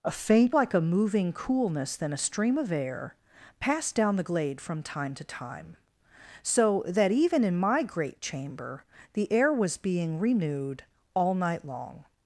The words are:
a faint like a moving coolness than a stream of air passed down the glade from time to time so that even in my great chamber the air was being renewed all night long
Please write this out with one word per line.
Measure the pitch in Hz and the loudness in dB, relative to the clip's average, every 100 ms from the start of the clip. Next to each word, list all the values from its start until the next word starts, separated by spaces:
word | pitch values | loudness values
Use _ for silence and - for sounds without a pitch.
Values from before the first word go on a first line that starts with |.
a | 165 | -6
faint | - - 220 240 | -6 4 6 6
like | 302 247 | 4 4
a | 190 | 2
moving | 160 180 214 208 175 | 2 2 2 2 0
coolness | 165 - 262 226 151 143 - | -4 -2 0 0 -2 -4 -4
than | 151 | -4
a | 143 | -4
stream | - - 226 277 | -4 0 0 0
of | 240 | 0
air | 156 131 127 - - _ - - _ | -2 -2 -6 -10 -14 _ -20 -20 _
passed | 247 302 - - | -2 0 0 2
down | 214 196 | 2 2
the | |
glade | 175 170 147 135 | 0 -2 -2 -4
from | - 156 | -6 -6
time | - 151 139 | -6 -6 -6
to | 135 | -8
time | 147 - 123 147 160 - _ _ _ - - - | -12 -12 -12 -12 -16 -20 _ _ _ -20 -20 -12
so | - - 220 196 - | 0 4 4 2 0
that | 180 196 | 2 4
even | 240 339 320 | 4 4 4
in | 214 | 2
my | 175 196 277 | 2 2 0
great | 247 170 147 - | -2 -4 -6 -6
chamber | - 139 139 131 123 131 _ - - | -10 -8 -10 -10 -12 -12 _ -20 -8
the | - 208 | -4 0
air | 226 285 | 4 4
was | 277 185 - | 4 0 -2
being | 196 180 165 160 | -2 -2 -2 0
renewed | 220 240 160 143 139 135 - _ _ | 0 2 0 -2 -4 -8 -14 _ _
all | 185 180 | -2 0
night | 185 175 170 143 | 0 -2 -2 -8
long | 123 123 - - _ | -10 -12 -16 -20 _